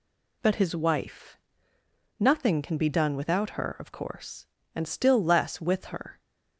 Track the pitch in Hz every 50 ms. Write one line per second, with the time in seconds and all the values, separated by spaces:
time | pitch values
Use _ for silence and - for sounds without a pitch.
0 | _ _ _ _ _ _ _ _ - 214 208 - 202 165 170 165 156 165 156 143
1 | - - - - - - - _ _ _ _ _ _ _ _ _ _ _ _ _
2 | _ _ _ _ 202 254 311 - - 226 170 151 143 - 170 143 156 156 139 175
3 | 156 151 143 139 147 - 170 196 214 208 - - - - - - - - - -
4 | - - - - - - - - - _ _ _ _ _ _ 160 160 - - -
5 | - 262 269 226 175 160 175 160 - - - - 165 160 185 185 - - - -
6 | - - - _ _ _ _ _ _ _ _